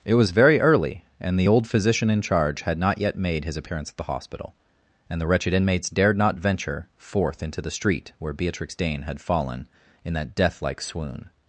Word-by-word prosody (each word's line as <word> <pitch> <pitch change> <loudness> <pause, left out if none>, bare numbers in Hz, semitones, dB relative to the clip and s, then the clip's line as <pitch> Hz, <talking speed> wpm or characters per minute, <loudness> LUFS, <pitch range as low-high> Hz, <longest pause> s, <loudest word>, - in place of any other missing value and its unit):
It 110 - +2
was 115 -5 +5
very - - +8
early, - - +3
and 90 0 -1
the 95 +2 +4
old 115 +2 +5
physician 115 0 +2
in 105 -1 +2
charge 75 -8 0
had 85 -1 -2
not 95 +4 +1
yet 105 0 -2
made 85 -5 -2
his 80 -2 -6
appearance 75 -2 -7
at - - -28
the - - -6
hospital, 65 - -9 0.6
and 85 - -5
the 80 - -3
wretched 90 0 +2
inmates 95 -2 +1
dared 100 +2 +4
not 105 +1 +2
venture 100 -2 -3
forth - - -3
into 80 -1 -6
the - - -7
street - - -2
where 75 - -6
Beatrix 85 +1 -5
Dane 75 -6 -3
had 70 0 -9
fallen 65 -8 -3 0.3
in 85 - -6
that 75 -1 -5
death - - +1
like - - -4
swoon. 75 -6 -8
90 Hz, 210 wpm, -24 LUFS, 80-100 Hz, 0.6 s, very